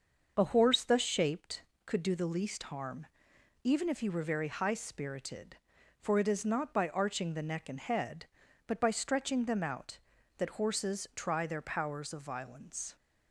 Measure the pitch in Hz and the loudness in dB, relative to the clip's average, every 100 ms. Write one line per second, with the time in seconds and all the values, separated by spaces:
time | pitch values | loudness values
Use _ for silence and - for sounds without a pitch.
0 | _ _ _ - 190 233 240 254 - 247 | _ _ _ 2 4 6 6 6 4 4
1 | - - 156 160 _ - - _ - 208 | 4 2 2 2 _ -12 -12 _ -4 -2
2 | 175 175 170 170 208 - - 139 135 123 | 0 0 0 0 -2 -6 -8 -6 -6 -8
3 | 151 _ _ - _ _ 240 285 349 277 | -14 _ _ -20 _ _ 2 2 2 0
4 | 214 170 156 156 151 - 190 220 - - | 0 0 0 0 0 0 0 0 -6 -8
5 | 139 135 - - - - _ _ - _ | -6 -6 -10 -12 -14 -20 _ _ -20 _
6 | - 208 202 202 214 180 294 214 175 180 | 2 4 4 2 2 0 0 0 0 2
7 | 202 - 170 156 156 160 - 135 - 233 | 0 0 -2 -2 -4 -4 -6 -10 -2 -2
8 | 123 165 - _ - _ - 214 233 214 | -2 -8 -16 _ -20 _ -6 0 2 0
9 | - 269 - 262 233 214 160 127 - - | 0 0 2 0 2 0 0 -4 -10 -20
10 | _ _ _ - 175 - 214 208 196 202 | _ _ _ -4 -4 0 0 0 -2 -4
11 | - - - 160 165 156 - - 151 147 | -8 -6 -2 0 0 -4 -4 -2 -2 -4
12 | 147 156 143 127 127 131 165 - - - | -8 -8 -8 -8 -8 -14 -12 -10 -10 -12
13 | _ _ _ | _ _ _